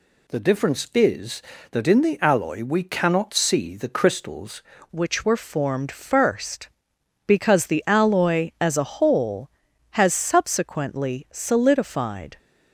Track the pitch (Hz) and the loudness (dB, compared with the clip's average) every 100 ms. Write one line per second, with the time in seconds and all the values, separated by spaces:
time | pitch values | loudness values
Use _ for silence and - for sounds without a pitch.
0 | _ _ _ 123 101 104 196 131 - 240 | _ _ _ -2 0 2 0 -2 -2 2
1 | 190 85 107 - - - - 120 123 220 | 2 0 -12 -14 -16 -20 -8 -2 4 4
2 | 320 294 160 131 80 85 120 170 180 - | 2 2 2 2 0 -8 -4 -4 -4 -2
3 | 175 180 220 - - 151 85 95 127 - | 2 2 0 -2 0 0 -2 -8 -8 0
4 | - - - 76 107 - _ - - 165 | 0 0 -10 -12 -14 -18 _ -20 -14 -6
5 | 170 - 214 233 - 156 139 131 139 - | -4 -2 -2 -2 -2 -4 -2 -4 -8 -12
6 | - 269 226 101 - - - _ _ _ | -2 2 2 0 -12 -14 -18 _ _ _
7 | _ _ - 202 - 190 - 156 - 214 | _ _ 0 2 4 2 4 -2 2 2
8 | 214 196 175 165 165 _ 170 147 139 - | 4 2 2 0 -2 _ -2 0 -4 0
9 | 311 202 113 101 139 _ _ _ _ - | 2 2 0 -6 -10 _ _ _ _ 2
10 | 190 - - 349 - - - 156 139 135 | 2 2 2 0 2 -6 -4 -6 -6 -6
11 | 135 127 - - - 233 254 277 - 151 | -6 -6 -12 -14 -2 2 4 2 0 -4
12 | 117 98 76 - _ _ _ | -4 -6 -12 -18 _ _ _